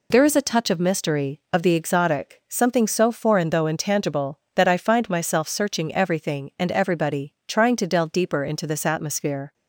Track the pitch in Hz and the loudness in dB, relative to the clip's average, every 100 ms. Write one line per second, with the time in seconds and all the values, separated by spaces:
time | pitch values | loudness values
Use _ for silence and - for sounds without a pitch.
0 | _ 233 294 285 - 233 - 170 180 190 | _ 4 6 2 0 -2 0 0 0 0
1 | - 151 139 147 _ 180 180 165 160 180 | -2 -2 -2 -8 _ 0 2 0 0 0
2 | 175 143 - - _ - 247 247 220 - | 2 0 -4 -18 _ 0 2 2 0 2
3 | 226 226 220 202 165 165 156 160 - 202 | 0 2 2 2 2 0 0 -2 0 0
4 | 185 147 139 147 _ - 185 180 - 233 | 0 -4 -4 -8 _ 2 2 2 2 0
5 | 233 170 165 170 156 - 208 - 160 - | 0 -4 0 -2 -2 -4 -2 -2 -4 -2
6 | 190 160 - 143 139 - 180 - 196 165 | 0 -2 -2 -6 -8 -6 -2 0 0 0
7 | 151 143 143 _ - - 233 240 175 180 | -2 -2 -8 _ -4 2 2 2 0 0
8 | 160 180 180 151 139 151 156 151 165 156 | 0 -2 -2 -2 -4 -6 -4 -2 -2 -2
9 | 151 - 151 139 139 _ | -4 -4 -4 -6 -10 _